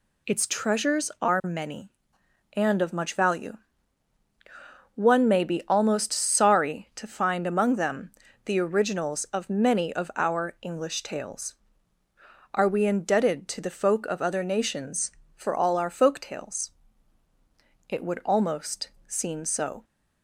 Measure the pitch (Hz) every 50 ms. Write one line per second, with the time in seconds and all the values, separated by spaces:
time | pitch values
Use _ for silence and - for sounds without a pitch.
0 | _ _ _ _ _ - 202 - - - - - - 220 214 220 - 285 294 -
1 | - - - _ - 175 180 185 - 180 170 165 156 151 143 - - - _ _
2 | _ _ _ _ _ _ _ _ _ _ - 208 208 214 208 190 180 170 - 170
3 | 165 - - - 190 185 170 170 - - 220 - _ _ _ _ _ _ _ _
4 | _ _ _ _ _ _ _ _ _ - - - - - - - _ _ _ -
5 | 202 233 247 254 254 226 202 180 175 160 175 165 - - 190 202 214 214 214 208
6 | - - - - - - - - 220 202 208 180 151 143 151 - - _ _ -
7 | - - - - 196 185 180 180 175 180 175 185 214 240 254 214 165 147 139 135
8 | - - _ _ _ - _ _ _ - 202 185 180 165 170 202 214 214 202 180
9 | 160 147 147 - - _ - 190 175 - 196 196 220 247 240 190 170 160 - -
10 | 180 - - - 170 165 165 165 170 170 - _ - 180 170 160 160 165 - -
11 | - - 196 147 131 95 - - - - - _ _ _ _ _ _ _ _ _
12 | _ _ _ _ - - - _ - _ - - 196 196 190 208 208 208 202 202
13 | 170 - 196 214 254 220 170 143 185 - - - 165 180 - - - 196 208 220
14 | 220 - - 170 - 180 180 190 185 185 190 214 233 - - 143 156 - - -
15 | - - _ - - _ _ _ - 214 - - 175 180 175 175 175 170 - -
16 | 254 285 277 - - - - - - - - - - - _ _ _ _ _ _
17 | _ _ _ _ _ _ _ _ _ _ _ _ _ _ _ _ _ - 196 -
18 | - 175 175 - - - 190 214 208 170 151 147 - - - - - - _ -
19 | _ _ - - - 175 160 156 156 - - - 156 135 - - _ _ _ _
20 | _ _ _ _